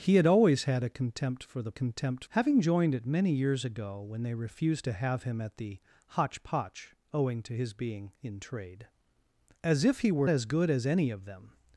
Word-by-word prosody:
He 190 +1 +5
had 185 -4 +8
always 175 - +7
had 130 -3 0
a 125 - -2
contempt 130 0 -4
for 125 - -8
the 115 -1 -8
contempt, 130 0 -4
having 250 +2 +4
joined 170 -4 +3
it 120 -1 -7
many 170 +6 +2
years 135 -1 +1
ago 105 -5 -7
when 110 +3 -8
they 120 -1 -4
refused 140 +8 -2
to 125 - -1
have 125 +2 -2
him 120 -3 -5
at 110 -1 -9
the 105 -4 -9 0.3
"Hotch - - -2
Potch" - - -6 0.2
owing 125 -6 -1
to 120 - -10
his 120 -1 -4
being 100 -3 -8
"in 100 -6 -9
trade." 100 0 -12 0.8
As 160 -4 +3
if 270 0 +4
he 230 - +3
were 140 -5 +2
as 140 -8 +3
good 155 +8 +1
as 130 -1 0
any 150 -5 +2
of 100 -2 -11
them! 100 +2 -17
125 Hz, 210 wpm, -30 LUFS, 115-150 Hz, 0.8 s, had